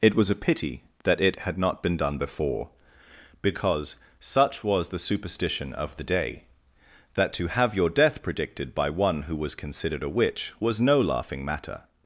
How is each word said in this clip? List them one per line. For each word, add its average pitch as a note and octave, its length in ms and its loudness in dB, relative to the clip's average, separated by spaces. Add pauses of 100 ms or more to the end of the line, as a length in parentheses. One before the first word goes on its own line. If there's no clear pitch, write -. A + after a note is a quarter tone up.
It G#2+ 140 8
was G#2+ 160 4
a G2+ 40 4
pity - 460 -2 (220)
that F2+ 180 4
it F#2+ 200 2
had F2 160 -4
not F2+ 260 0
been F2 120 2
done D2 220 -2
before; C2+ 520 -2 (720)
because F2 560 -2 (220)
such - 440 2
was G2 260 2
the F#2+ 100 -4
superstition F2 760 -2
of - 240 -6
the D2+ 60 -10
day, D2+ 400 -2 (720)
that F#2+ 200 2
to F2 140 -2
have A#2+ 280 0
your F2+ 140 4
death D3 340 2
predicted C#2+ 500 -6
by C#2+ 160 0
one E2 340 0
who D#2+ 120 -4
was D2+ 180 -2
considered D2 480 -4
a C#2+ 80 -4
witch - 500 -2
was A2 220 0
no C#3 180 4
laughing C#2 460 -2
matter. D2 360 -8 (240)